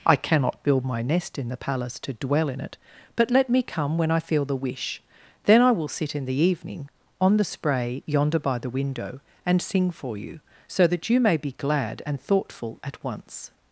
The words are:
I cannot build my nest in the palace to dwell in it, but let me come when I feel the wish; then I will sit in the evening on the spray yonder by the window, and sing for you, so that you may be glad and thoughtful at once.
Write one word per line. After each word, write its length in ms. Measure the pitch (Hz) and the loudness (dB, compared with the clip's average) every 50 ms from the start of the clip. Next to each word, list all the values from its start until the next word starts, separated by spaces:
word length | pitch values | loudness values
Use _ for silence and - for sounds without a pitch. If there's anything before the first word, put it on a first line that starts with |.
| _ | _
I 100 | - 156 | 4 4
cannot 480 | - - - - 147 135 127 - _ _ | 4 4 0 0 2 2 0 -4 _ _
build 200 | 147 139 131 127 | 0 0 2 0
my 180 | 131 123 117 | -2 -4 -4
nest 360 | 117 127 156 180 - - - | -2 0 0 -2 -2 -4 -8
in 120 | - 123 117 | -6 -6 -6
the 80 | 127 | -6
palace 420 | - - - 135 127 123 127 - - | -6 -4 -4 -4 -4 -4 -6 -10 -10
to 140 | - - 123 | -8 -10 -8
dwell 360 | - - 127 143 156 160 143 | -6 -2 0 0 0 0 0
in 100 | 127 135 | -4 -6
it, 180 | - - - _ _ - - - - _ _ | -8 -10 -12 _ _ -20 -20 -20 -20 _ _
but 140 | - 233 - | 0 0 4
let 200 | 240 269 262 262 | 4 2 4 4
me 120 | 240 262 | 2 0
come 360 | 247 - - - 143 143 160 | 0 0 -2 -2 -2 0 0
when 120 | 165 165 160 | 0 2 2
I 80 | 165 165 | 2 0
feel 260 | - - 160 147 143 | 0 0 0 0 0
the 100 | 135 139 | 0 -2
wish; 460 | 131 135 127 135 - - - - - _ _ _ - - - _ _ _ | -2 -2 -4 -4 -6 -8 -8 -8 -12 _ _ _ -20 -20 -20 _ _ _
then 160 | 196 214 233 | 6 6 8
I 100 | 247 254 | 8 4
will 160 | 233 175 156 | 4 2 -2
sit 280 | 143 - - 156 143 - | -4 -4 -6 -6 -4 -4
in 100 | 143 135 | -6 -4
the 80 | 123 131 | -2 0
evening 560 | 139 160 185 180 - - 110 - - 139 139 _ _ _ _ _ _ | 2 2 2 2 0 -6 -12 -10 -10 -12 -14 _ _ _ _ _ _
on 180 | 185 190 208 | 4 4 4
the 60 | 214 202 | 4 2
spray 600 | - - _ - 151 139 127 120 120 123 143 _ | -2 -4 _ -2 0 0 0 -2 -2 -4 -6 _
yonder 340 | - 147 143 147 151 147 160 | 0 2 2 2 2 0 0
by 180 | - 139 127 | 0 0 -2
the 120 | 120 117 127 | 0 -4 -4
window, 500 | 120 135 139 139 131 123 101 95 131 139 _ _ _ _ _ | -4 -2 -2 -2 -4 -6 -8 -8 -10 -12 _ _ _ _ _
and 160 | 175 180 180 | 0 0 0
sing 300 | - - - 190 185 180 | 0 0 0 0 0 0
for 240 | 165 - - 127 107 | -4 -6 -8 -6 -6
you, 240 | 101 104 82 - 165 _ _ _ - _ | -6 -8 -10 -12 -14 _ _ _ -20 _
so 200 | _ - - 180 | _ 2 2 2
that 220 | 160 175 165 - - | 4 2 -2 0 0
you 100 | 233 254 | 2 2
may 160 | 247 214 170 | 4 2 2
be 160 | 147 - 143 | 2 -2 -6
glad 500 | 123 - - 139 151 143 120 107 113 110 - | -6 -4 -2 0 0 0 0 -4 -6 -8 -6
and 140 | - 143 135 | -6 -6 -6
thoughtful 580 | _ - 196 190 - - - - 120 113 - - - | _ 0 0 0 0 -4 -12 -8 -8 -8 -8 -8 -10
at 180 | 135 - - | -10 -10 -8
once. 480 | - 131 110 90 - - - - - - _ _ _ _ | -8 -6 -6 -8 -10 -16 -18 -18 -18 -18 _ _ _ _